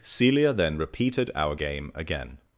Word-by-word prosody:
Celia 135 +6 +5
then 80 - 0
repeated 125 - -2
our 75 -1 -1
game 70 -1 -6
again. - - -7
80 Hz, 140 wpm, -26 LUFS, -, -, Celia